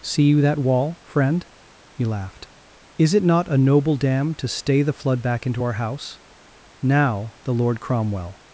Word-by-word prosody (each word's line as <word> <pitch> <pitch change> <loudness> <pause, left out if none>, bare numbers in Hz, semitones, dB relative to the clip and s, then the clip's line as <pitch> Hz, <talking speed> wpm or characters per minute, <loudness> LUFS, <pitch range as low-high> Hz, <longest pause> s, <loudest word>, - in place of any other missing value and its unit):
'See 150 - +1
you 145 0 +5
that 145 +1 +2
wall, 135 +4 0
friend?' 150 +5 0 0.5
he 130 - -4
laughed. 105 -4 -6 0.5
'Is 160 +1 +4
it 210 -1 +4
not 170 0 +3
a 140 - 0
noble 145 +3 +4
dam 135 +3 0
to 130 - -6
stay 140 +4 +1
the 150 +1 0
flood 130 -3 -2
back 120 -1 -3
into 125 -1 -3
our 120 -1 -2
house? 120 +6 -7 0.6
Now 130 -6 +1
the 125 - -2
Lord 120 -1 0
Cromwell....' 100 -8 -4
135 Hz, 175 wpm, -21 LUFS, 120-145 Hz, 0.6 s, you